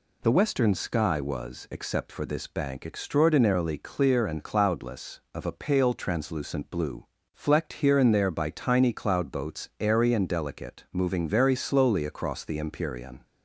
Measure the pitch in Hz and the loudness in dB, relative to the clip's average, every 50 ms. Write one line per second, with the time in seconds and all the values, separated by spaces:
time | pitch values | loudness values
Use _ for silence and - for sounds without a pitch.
0 | _ _ _ _ - 117 123 165 214 - - - 120 104 95 - - - - 117 | _ _ _ _ 2 4 4 4 2 2 2 2 2 2 2 0 -2 -2 0 2
1 | 110 95 80 73 69 69 69 62 60 60 62 - - _ - - - - - 80 | 2 2 2 0 0 -2 -4 -4 -6 -8 -10 -14 -12 _ -10 -10 -6 -2 -2 -2
2 | - - - - 76 - 73 71 - - _ 87 76 69 67 67 - 80 - - | -4 -4 -6 -6 -4 -4 -4 -6 -6 -6 _ -4 -4 -4 -6 -8 -10 -12 -10 -10
3 | - - - 143 156 165 156 139 117 104 95 90 85 80 76 73 - - - - | -10 -2 2 4 4 6 6 6 6 6 4 2 0 -2 -4 -4 -8 -12 -2 2
4 | 139 135 127 123 113 87 78 78 - - - 107 101 98 85 69 57 62 64 - | 2 4 4 2 2 0 -2 -4 -6 -2 0 2 2 2 0 -2 -6 -10 -10 -12
5 | - - - - _ _ - 85 - 87 - _ - - 143 135 131 123 123 - | -14 -16 -18 -20 _ _ -10 -6 -6 -6 -6 _ -2 2 2 4 4 2 0 -2
6 | - - 87 80 76 - 82 78 73 - - 76 69 _ - 85 82 71 60 57 | -4 -2 -2 -2 -2 -4 -6 -6 -6 -4 -6 -6 -6 _ -4 -2 -2 -2 -4 -10
7 | - _ _ _ _ _ _ _ - 143 147 156 - _ - - - 139 143 139 | -14 _ _ _ _ _ _ _ 0 2 2 2 0 _ -6 0 2 2 4 6
8 | 131 120 107 104 98 95 80 - 78 78 - - - 127 123 127 131 123 107 - | 6 4 4 4 2 0 0 -2 -4 -4 -6 -6 -2 0 2 2 2 2 0 -2
9 | - 107 92 90 87 67 - 71 69 78 - - - - _ _ 107 107 110 113 | -2 0 0 0 -2 -2 -4 -6 -6 -6 -8 -10 -14 -14 _ _ 0 0 2 2
10 | 120 120 120 110 98 78 90 82 76 71 69 - 67 62 _ - - _ - 87 | 2 2 2 2 0 0 0 -2 -4 -6 -8 -8 -12 -12 _ -16 -20 _ -2 -2
11 | 92 87 92 87 85 76 90 113 131 135 131 123 - - 139 139 131 127 107 85 | 0 0 0 0 0 0 2 2 2 2 0 -2 -2 0 2 2 4 4 2 0
12 | 73 73 _ - - 78 65 - - - 80 73 78 78 - - 87 73 64 62 | -2 -4 _ -4 -6 -6 -6 -6 -6 -6 -4 -4 -4 -6 -4 -4 -6 -4 -4 -8
13 | 62 65 64 69 _ _ _ _ | -10 -12 -14 -18 _ _ _ _